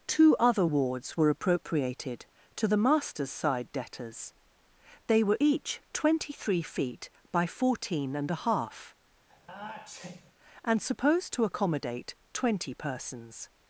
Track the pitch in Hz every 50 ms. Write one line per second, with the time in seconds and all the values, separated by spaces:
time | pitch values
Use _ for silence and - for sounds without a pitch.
0 | _ - - - 320 311 294 - 226 247 233 208 180 160 147 143 135 127 127 123
1 | - - - - 156 151 143 _ - 185 175 175 _ - 175 151 135 127 123 -
2 | - 135 123 - - _ _ _ _ _ _ - - 190 208 208 214 254 302 302
3 | - - - - 139 131 - - - 151 135 123 120 - - 139 120 - - -
4 | 123 113 110 - - - _ _ _ _ _ _ _ _ _ _ _ - - -
5 | _ - 226 226 220 190 208 - 294 302 269 - _ - - - _ _ - -
6 | - 302 320 311 - - 285 - - 220 190 170 156 - - - 143 127 - -
7 | - - _ _ _ _ - 175 175 165 - - 254 254 240 - - - 175 147
8 | 139 131 135 147 143 143 175 - - 233 214 151 117 104 - - - - _ _
9 | _ _ _ _ _ _ _ _ _ - 185 202 208 214 220 208 - - - -
10 | - 180 - - _ _ _ _ _ - - - - - 226 214 - - 226 -
11 | - 285 320 359 - - - - 226 202 - - 208 180 156 139 - 123 120 123
12 | - - - _ _ _ _ - - 240 220 180 - 156 123 - - 147 131 120
13 | - - 127 120 117 117 113 - - - _ _ _